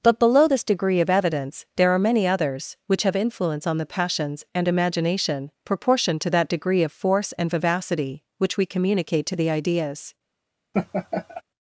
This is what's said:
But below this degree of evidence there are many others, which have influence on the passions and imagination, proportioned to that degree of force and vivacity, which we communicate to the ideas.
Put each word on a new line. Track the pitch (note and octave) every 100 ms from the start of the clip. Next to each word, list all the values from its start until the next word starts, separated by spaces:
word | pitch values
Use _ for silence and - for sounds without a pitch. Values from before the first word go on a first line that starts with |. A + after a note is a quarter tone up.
But | A#3 A3+
below | A#3 C4 D#4
this | C4+
degree | - F#3 F#3+ F#3
of | E3+
evidence | F#3 F#3 D3+ C3+ - - -
there | F3+
are | F#3
many | G3+ A#3+ F3+
others, | F#3 D3 C3+ - - -
which | F#3+
have | G3+ F#3
influence | A3+ - F3 D3+ E3+
on | D#3+
the | D#3
passions | - F3 - D3 D3 - F3+
and | F3
imagination, | F3 F3 E3+ E3 F#3 - C#3+ C#3 _ -
proportioned | G3 - B3+ - D#3
to | F3+
that | E3+ D#3+
degree | E3+ F#3 F#3
of | D#3
force | - F#3+ F#3+ G3+
and | - E3+
vivacity, | E3 E3+ F3+ - D#3+ C3+ C3+ _ _
which | F#3 -
we | F#3+
communicate | F3+ F#3 G3+ E3 D#3+ D3
to | E3+
the | D#3+
ideas. | D#3 D3+ E3+ D3+ D3 - _ _ _ _ _ _ G3+ - F#3+ - G3 - - _ _